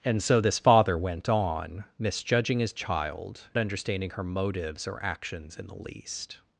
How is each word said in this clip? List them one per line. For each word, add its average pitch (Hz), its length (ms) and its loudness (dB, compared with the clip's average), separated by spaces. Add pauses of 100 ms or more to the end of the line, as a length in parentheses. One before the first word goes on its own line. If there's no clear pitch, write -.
And 110 200 0
so 120 180 6
this 101 160 2
father 110 400 8
went 85 320 -2
on 85 540 0 (160)
misjudging 117 600 0
his 113 140 0
child, 82 840 -6
understanding 98 540 -2
her 95 120 -6
motives 90 640 -4
or - 160 -8
actions 82 540 -8
in 95 100 -12
the 95 80 -14
least. - 640 -12 (220)